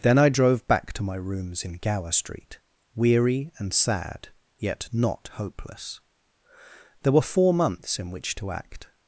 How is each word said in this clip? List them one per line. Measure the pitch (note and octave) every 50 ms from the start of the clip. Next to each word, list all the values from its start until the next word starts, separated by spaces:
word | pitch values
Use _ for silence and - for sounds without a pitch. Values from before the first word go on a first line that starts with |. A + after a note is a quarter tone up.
Then | - A#2+ B2
I | C#3 D3 D3
drove | C3+ C3+ C3 B2+ B2+ A2+ _
back | - A#2+ B2+ - - -
to | - G#2
my | F#2+ F#2+
rooms | F#2+ F#2 F#2 G2 F#2+ F#2 F2+ F2 - -
in | F2+ E2+
Gower | E2+ - A2 G#2 G2 E2+ E2
Street, | - - - - - - - _ - _ _ _ _ _ _ _ _
weary | A2+ A#2 A#2+ A#2+ A#2+ A#2+ B2 B2+ C3+ C#3+ E3 _ -
and | G2+ F#2+
sad, | - - - A#2+ G#2+ F2 E2 D#2 - - - - _ _ _ _ _
yet | _ A2 G2+ - _ - -
not | A#2 A2+ A#2+ G#2+ - _ _ -
hopeless. | - - G#2+ F#2+ - - - - G2 - - - - - _ _ _ _ _ _ _ _ _ _ _ - - - - - - _ _ _
There | - C#3
were | C3+ D3+
four | C#3 - - F#3+ F#3 F#3
months | F3 E3+ E3+ B2+ F2+ - - - - -
in | F#2 F2+
which | F#2 F2+ - - -
to | - G2 G2
act. | F2 E2 - _ - - - _ _ _ _